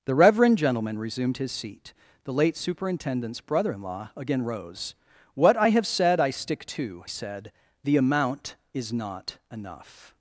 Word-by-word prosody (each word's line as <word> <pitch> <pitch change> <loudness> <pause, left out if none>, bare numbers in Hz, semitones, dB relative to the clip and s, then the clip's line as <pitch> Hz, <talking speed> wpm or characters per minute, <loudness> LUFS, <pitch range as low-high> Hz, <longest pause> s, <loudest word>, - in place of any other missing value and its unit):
The 130 - -1
reverend 225 - +8
gentleman 115 - -1
resumed 125 +3 -3
his 135 -2 -5
seat. 110 -5 -9 0.3
The 135 - -8
late 155 +3 +2
superintendent's 150 -8 -4
brother 150 - 0
in 100 - -10
law 95 +3 -9
again 140 -2 -2
rose: 95 -7 -7 0.4
"What 175 - +6
I 215 +1 +5
have 225 -2 +3
said 180 -6 +3
I 140 - +4
stick 150 +3 -5
to," 95 - -8
said; 100 +1 -9 0.3
"the 145 +1 +3
amount 140 0 0 0.2
is 120 -4 -6
not 100 -5 -7
enough!" 105 -5 -15
130 Hz, 160 wpm, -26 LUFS, 110-160 Hz, 0.4 s, reverend